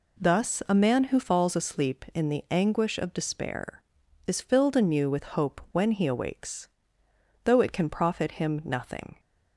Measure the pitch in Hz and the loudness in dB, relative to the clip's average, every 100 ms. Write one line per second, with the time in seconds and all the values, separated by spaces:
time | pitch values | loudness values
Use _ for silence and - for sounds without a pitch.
0 | _ _ 175 180 247 - - 196 208 262 | _ _ 2 2 0 -6 2 4 6 4
1 | 269 262 - 180 180 175 - - 139 135 | 2 0 2 2 2 0 -4 -2 -2 -2
2 | - 165 151 147 - 175 208 214 220 - | -8 -4 -2 -2 -2 0 2 0 -2 -4
3 | 180 175 - - - - - - _ _ | -6 -6 -8 -8 -8 -8 -10 -14 _ _
4 | _ _ - 180 - 254 277 262 190 151 | _ _ -6 -6 0 2 4 2 2 2
5 | 143 143 - - 143 - - 170 214 202 | 0 -2 -4 -2 -2 -4 -6 -2 0 0
6 | 156 123 - - - - - _ _ _ | -2 -2 -6 -10 -14 -14 -16 _ _ _
7 | _ _ _ _ - 247 - - 156 - | _ _ _ _ 4 4 4 0 -4 0
8 | 170 - 156 - 156 151 156 127 - - | -2 0 -6 -2 -2 -2 -4 -8 -6 -12
9 | - - _ _ _ | -12 -20 _ _ _